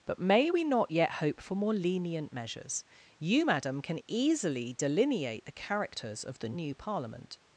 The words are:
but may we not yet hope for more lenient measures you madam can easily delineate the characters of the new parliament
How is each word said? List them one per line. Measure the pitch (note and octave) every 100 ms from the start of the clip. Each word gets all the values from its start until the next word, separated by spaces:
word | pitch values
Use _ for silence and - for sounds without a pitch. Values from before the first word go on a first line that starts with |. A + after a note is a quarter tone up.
but | - -
may | F#3 G#3 D#4
we | F4
not | D#4+ B3 -
yet | D#3+ E3
hope | - D3+ -
for | - F#3+
more | G#3
lenient | G#3+ F3 F#3 F3 E3 D3
measures | B2+ A2+ - - - - - - _
you | D#3 C4
madam | D#4+ D3 C3+ C#3
can | - E3 -
easily | A3 C#4 D#4+ F3+ C3 A#2+
delineate | B2+ C#3+ D3+ C#4 A#3 C3 A2 -
the |
characters | - - G#3 G3 - A2+ G#2+
of | - B2+
the | A2+
new | F3 D3 -
parliament | - G3 A#2 A#2 - - _